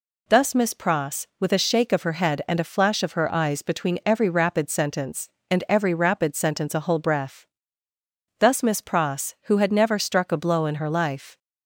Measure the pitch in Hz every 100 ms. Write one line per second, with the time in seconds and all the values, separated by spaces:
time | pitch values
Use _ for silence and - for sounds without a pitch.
0 | _ _ _ 226 277 247 233 - 190 156
1 | 139 - - _ 185 190 - 226 240 185
2 | 170 160 175 147 - 170 165 - 196 208
3 | 175 - 160 165 151 143 - 160 185 175
4 | - 220 208 170 165 - 147 - 147 151
5 | 135 - - _ _ 180 - 208 196 165
6 | 175 202 156 - 160 147 151 160 180 165
7 | 160 147 135 - _ _ _ _ _ _
8 | _ _ _ _ 233 269 233 208 - 180
9 | 151 139 - - - 202 202 208 220 208
10 | - 185 180 160 170 165 156 147 151 170
11 | 160 139 - - _ _